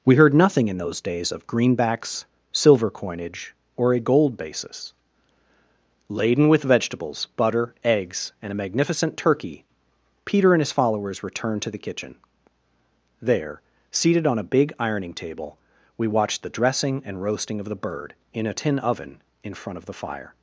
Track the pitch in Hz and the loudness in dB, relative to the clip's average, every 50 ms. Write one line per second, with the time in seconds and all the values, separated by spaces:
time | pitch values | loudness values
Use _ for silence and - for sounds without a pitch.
0 | _ 131 127 135 156 147 139 151 180 196 - 143 120 104 95 90 87 76 - - | _ 6 8 8 8 8 8 6 6 6 4 2 2 2 -2 -4 -6 -6 -8 -6
1 | - 95 87 85 87 - 85 - _ - - 117 120 127 123 117 120 113 113 - | -6 -6 -6 -4 -6 -6 -8 -8 _ -6 -2 0 2 2 2 2 0 -2 -2 -4
2 | - - - - - _ _ _ _ _ - - - 156 143 117 113 104 - - | -6 -12 -12 -12 -14 _ _ _ _ _ -6 4 8 8 8 8 4 -4 -4 -6
3 | - 92 87 85 85 85 - - - - _ _ _ _ _ - 120 123 127 123 | -10 -8 -8 -8 -8 -10 -10 -12 -16 -16 _ _ _ _ _ 0 2 2 2 0
4 | 113 123 127 147 156 139 113 - 80 78 73 - - - - - - - _ _ | 2 4 4 6 4 4 0 -4 -10 -10 -10 -12 -12 -12 -16 -16 -18 -18 _ _
5 | _ _ _ _ _ _ _ _ _ _ _ _ _ _ _ _ _ _ _ _ | _ _ _ _ _ _ _ _ _ _ _ _ _ _ _ _ _ _ _ _
6 | _ _ 104 107 110 117 123 135 151 151 160 151 - 131 127 113 - - - 90 | _ _ -4 -2 0 2 4 4 6 6 6 4 6 4 4 4 4 -2 -8 -8
7 | 85 76 73 - - _ _ - 117 110 107 117 117 117 _ _ - 120 113 104 | -8 -10 -8 -10 -12 _ _ 0 0 2 2 0 -4 -4 _ _ 0 2 2 2
8 | 95 90 92 - - - _ _ - 104 101 101 98 95 92 123 143 - 160 - | 0 -6 -10 -10 -10 -10 _ _ -10 -8 -6 -6 -6 -4 -2 -4 -2 -2 -2 -2
9 | 170 156 - - - 170 143 - - 87 76 - _ _ _ _ _ _ _ _ | -4 -4 -4 0 2 2 2 2 -2 -14 -14 -16 _ _ _ _ _ _ _ _
10 | _ _ _ _ _ - - 202 185 185 180 160 143 - - - 127 117 110 104 | _ _ _ _ _ 0 2 4 6 6 6 4 2 0 0 0 2 2 0 -2
11 | 101 98 95 - - 95 - - - 113 107 101 - 113 101 104 - 104 90 - | -4 -6 -8 -8 -10 -8 -8 -6 -4 -4 -4 -4 -6 -6 -8 -8 -10 -10 -10 -10
12 | - 65 64 _ _ _ _ _ _ _ _ _ _ _ _ _ _ _ _ _ | -12 -14 -18 _ _ _ _ _ _ _ _ _ _ _ _ _ _ _ _ _
13 | _ _ _ _ 104 117 120 95 78 76 76 - _ _ _ _ _ _ - - | _ _ _ _ 0 0 0 2 0 -8 -12 -14 _ _ _ _ _ _ -6 0
14 | - 170 170 170 156 147 120 110 95 - - 131 147 151 - - 117 110 107 104 | 2 2 2 4 2 0 -2 -2 -2 2 2 2 2 2 -2 -6 -4 -4 -2 -4
15 | 92 87 85 - 95 82 80 80 78 73 - _ _ _ _ _ _ _ _ - | -6 -8 -12 -12 -12 -12 -10 -10 -12 -12 -12 _ _ _ _ _ _ _ _ -4
16 | 117 110 107 110 107 104 - - - 90 - - 120 127 131 - - 139 131 - | -4 0 2 0 0 0 -2 -8 -8 -10 -2 0 0 2 2 0 -2 -2 -4 -4
17 | - 101 98 92 95 104 107 98 - - 110 104 98 104 104 98 - 98 82 71 | -6 -10 -10 -6 -4 -4 -4 -4 -6 -8 -8 -8 -8 -8 -10 -8 -8 -8 -8 -8
18 | 76 - - _ _ _ _ 110 110 110 98 - - 156 139 135 113 117 117 82 | -12 -14 -18 _ _ _ _ -6 -6 -4 -6 -2 -2 -2 -2 0 0 -2 -2 -2
19 | 73 69 69 _ _ _ _ _ - 110 92 - - 104 92 87 87 - - - | -6 -14 -16 _ _ _ _ _ -12 -12 -12 -10 -10 -10 -10 -10 -12 -12 -12 -10
20 | - 82 71 69 67 - _ _ | -10 -10 -10 -12 -14 -18 _ _